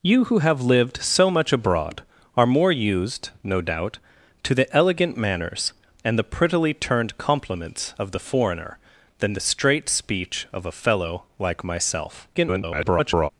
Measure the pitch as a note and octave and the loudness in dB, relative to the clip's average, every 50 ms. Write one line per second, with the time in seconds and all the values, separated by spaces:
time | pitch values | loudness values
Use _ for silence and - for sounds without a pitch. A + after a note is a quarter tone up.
0 | - F3 A3+ C4 A#3+ - A#3 G#3 C#3+ D#3+ D#3+ C3 B2 B2 B2+ B2 A#2+ B2+ - - | 4 4 4 4 4 4 2 2 4 2 2 2 4 4 6 6 4 2 -2 -8
1 | - - - - F#3 F#3+ F3+ D#3+ D#3 - D3+ B2+ G#2+ F#2+ F2+ E2 D2+ D#2+ - - | -4 -2 4 4 4 4 4 2 2 2 0 0 2 0 0 0 0 -4 -8 -14
2 | - _ _ _ _ _ _ B2 A#2+ B2 B2+ D3 F3 F#3+ E3+ B2+ G#2+ G#2 G2 F2+ | -20 _ _ _ _ _ _ 2 4 4 4 4 4 2 2 2 0 0 2 0
3 | F2+ A#2 - - - - - - - G2 F#2+ F#2 E2+ E2+ E2 D#2+ F2 G#2+ - - | 0 -2 -6 -10 -12 -14 -16 -10 -4 -2 -2 -2 -2 -2 -4 -4 -4 -6 -8 -12
4 | _ _ _ _ _ _ _ _ - - C3 B2+ C3 - - D3 E3+ F#3 F3+ E3+ | _ _ _ _ _ _ _ _ -4 0 2 2 2 2 4 4 4 4 2 0
5 | F3+ E3+ - A#2+ A2 G2+ F#2+ E2+ E2+ - - - - - - _ _ _ _ _ | -2 -2 0 -2 -2 -2 -2 -2 -4 -6 -6 -6 -8 -8 -8 _ _ _ _ _
6 | - A2+ A2+ A2 G#2+ - - - E3+ E3+ F3+ E3+ E3 D#3 D3 - - - B2+ A#2+ | -2 0 0 0 -2 -2 0 0 0 2 2 0 0 0 -2 -4 -2 -2 0 0
7 | A#2 A2 - - - - D3 C3+ - - F#2 F2 E2+ D#2+ - - - - - - | 0 -4 -6 -6 -2 -2 -2 -2 -2 -6 -8 -6 -6 -10 -10 -10 -12 -12 -8 -8
8 | G#2 G2 F#2 F#2+ - - - C3 A#2+ G2 F2 E2 D#2+ - - _ _ _ _ _ | -8 -6 -6 -8 -6 -2 0 2 2 2 0 -4 -8 -12 -16 _ _ _ _ _
9 | _ _ _ _ - G2+ G2 - - - - - - C3+ C#3+ D#3 - - - - | _ _ _ _ -2 -2 -2 -2 -4 -4 -4 0 2 2 2 0 -2 -4 -4 -4
10 | - - G#2+ F#2 F2 - - - - - - G2 F2+ F2 - - - A#2+ A2 G2 | -2 -4 -4 -4 -4 -6 -8 -10 -10 -8 -10 -8 -8 -8 -12 -2 0 0 2 2
11 | F2 E2 F2 F2+ - _ _ - F#2+ F2+ E2 - - F2+ E2+ E2+ - - - D#2+ | 0 -4 -6 -8 -10 _ _ -4 -4 -4 -4 -4 -6 -6 -4 -4 -4 -4 -4 -6
12 | D2+ - - - - _ _ - E3+ E3 F#2 F#2+ F#2+ E2 F2 - - - F3+ E3 | -8 -8 -14 -18 -20 _ _ -2 -2 0 -2 -4 -4 -4 -4 -2 2 2 2 2
13 | D3+ - - E2+ D#2 D2 _ | 2 2 2 2 2 2 _